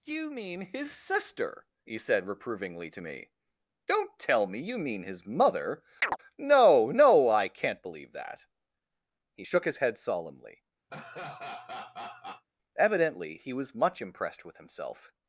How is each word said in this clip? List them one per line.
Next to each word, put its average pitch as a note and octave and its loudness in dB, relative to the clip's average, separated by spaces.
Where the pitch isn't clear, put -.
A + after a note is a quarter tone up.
"You D4+ -8
mean G3 -8
his C4 -8
sister," - -6
he A2+ -8
said G2 0
reprovingly F#2+ -8
to F#2 -14
me. D2+ -12
"Don't G#4 -2
tell A2 2
me F#2+ -8
you G#3+ -8
mean A#2 -4
his F2+ -12
mother. C3 0
No, G#3+ 8
no, G3 8
I G#2+ 4
can't - -4
believe D#2 -14
that." - -12
He F#2+ -14
shook F3 0
his D#3 -2
head A#2+ 0
solemnly. D2+ -8
Evidently D#3 0
he C3 -12
was B2+ -8
much F3 0
impressed F2 -8
with E2+ -18
himself. - -14